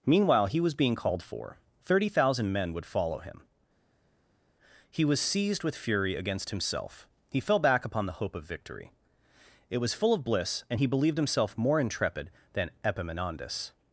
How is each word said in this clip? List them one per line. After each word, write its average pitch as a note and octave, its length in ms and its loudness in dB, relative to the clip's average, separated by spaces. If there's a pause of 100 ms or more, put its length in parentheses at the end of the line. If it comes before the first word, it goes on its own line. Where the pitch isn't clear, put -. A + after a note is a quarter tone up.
Meanwhile C#3+ 420 6
he C3 120 0
was E3+ 140 0
being C3 220 2
called F2+ 260 -2
for; - 380 -12 (220)
thirty G3 260 2
thousand C3 460 2
men F#2 180 0
would E2 140 -6
follow D#2+ 320 -2
him; - 240 -14 (1500)
he D#3+ 160 0
was D3 140 4
seized G3+ 460 -2
with D#3 100 -2
fury G2 400 0
against F#2 360 -4
himself; - 580 -6 (200)
he C3+ 120 -2
fell G#3 180 2
back C3+ 260 4
upon G#2 220 -2
the F2 140 -8
hope G2 160 -4
of D2+ 80 -8
victory; C#2 480 -10 (760)
it B2 100 -2
was A#2+ 160 0
full A3+ 180 2
of F3 100 0
bliss, G#2+ 480 0
and A#2+ 100 0
he C#3 80 4
believed C#3 300 2
himself C3+ 400 0
more C#3 240 2
intrepid F2 500 -2 (220)
than F2 180 -2 (140)
Epaminondas. F2 880 -4 (200)